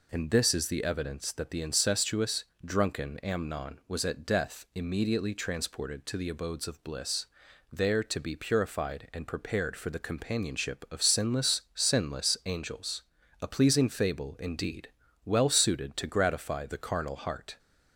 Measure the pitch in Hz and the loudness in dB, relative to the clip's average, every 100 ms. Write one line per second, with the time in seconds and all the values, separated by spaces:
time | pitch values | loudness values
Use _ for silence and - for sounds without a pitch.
0 | _ 85 80 117 117 85 76 87 76 82 | _ -4 4 4 6 2 0 0 0 0
1 | 71 69 - - 80 82 80 - 104 101 | -2 -4 -6 -6 -4 -4 0 2 4 2
2 | - 107 110 - - _ 85 95 101 - | 2 2 0 -2 -6 _ -2 2 2 2
3 | 71 73 98 92 78 76 69 69 - 90 | -6 -6 -4 -2 -2 -4 -8 -12 -6 -2
4 | 87 - 78 104 78 - - 92 85 92 | -2 -4 0 0 0 -8 -10 -6 -2 0
5 | 107 110 101 101 - 85 - - 69 73 | 2 2 0 -4 -4 -2 -4 -6 -6 -8
6 | - 95 87 76 82 82 - 78 - 69 | -6 -4 -4 -4 -4 -4 -8 -8 -8 -6
7 | - - - _ - - _ - 98 110 | -4 -4 -6 _ -20 -20 _ 0 2 2
8 | 110 - 80 76 - 113 95 - 71 69 | 0 -4 -4 -6 2 2 2 -2 -4 -6
9 | - 82 78 78 - 104 85 - - 78 | -10 -10 -6 -8 -2 0 0 -4 -6 -6
10 | - 82 - 117 87 65 - 67 - - | -6 -8 -4 -4 -2 -2 -4 -6 -10 0
11 | - - 107 131 - - _ - - 127 | 2 4 2 2 2 0 _ 0 2 4
12 | 78 67 - - 92 87 82 - - - | 2 0 0 0 -2 -4 -4 -8 -6 -8
13 | _ _ _ _ - - 135 143 123 - | _ _ _ _ -6 4 6 6 4 4
14 | 98 71 69 - 90 82 87 82 - _ | 0 0 -6 -6 -6 -2 -4 -4 -14 _
15 | _ _ - 110 139 - - 82 69 - | _ _ 2 4 6 6 4 2 -2 -6
16 | 78 104 92 80 - 73 69 73 - 90 | -2 4 4 2 -4 -6 -4 -8 -2 -2
17 | 73 69 - 73 - - _ _ _ | -2 -4 -6 -6 -10 -18 _ _ _